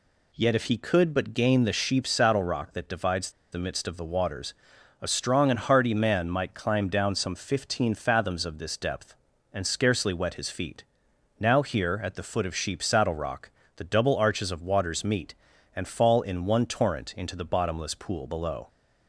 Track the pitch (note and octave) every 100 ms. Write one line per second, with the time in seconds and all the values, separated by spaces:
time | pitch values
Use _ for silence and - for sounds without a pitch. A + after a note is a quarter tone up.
0 | _ _ _ - A2+ A2+ - A#2 - F3
1 | E3+ C#3 G#2+ A2+ B2 C3 A2+ F#2+ - C3
2 | B2+ - A#2 G#2+ F2 D2+ E2+ F2+ - F2
3 | F#2 F#2 - _ _ F2 F2+ F2 - F2
4 | E2 F2+ F2 C2+ - - _ - _ _
5 | - - B2 C3 C#3+ A#2 - C3+ B2 G#2+
6 | A2 G2 E2+ F2+ F#2 - - G#2+ G2 G2+
7 | G2+ F#2+ F#2+ F2+ - C#3 - - A#2+ G#2
8 | - A2+ G2 E2+ E2+ D2+ D#2+ - E2+ C2
9 | - - _ _ _ G2+ F#2 - B2+ B2
10 | G#2 F2 F2 - D2 - E2+ - _ _
11 | _ _ _ _ A2 C3+ C#3 A2+ F2 G2+
12 | G2 - - A#2 F#2+ - - E2+ - A2+
13 | G2 D#2 C#2 C2 - _ _ _ D#2+ G#2+
14 | B2+ G#2 G#2+ G2 F#2 E2+ F2 G2 F2 D#2+
15 | G2 G#2 D2 - _ _ _ - F#2+ -
16 | A#2 A#2 - F2+ F2+ A2+ A#2+ - G#2+ D2
17 | A#1 - F2+ F2 E2 F#2 E2+ D#2+ D#2 -
18 | - E2+ C2+ E2 E2 C2 A#1 _ _ _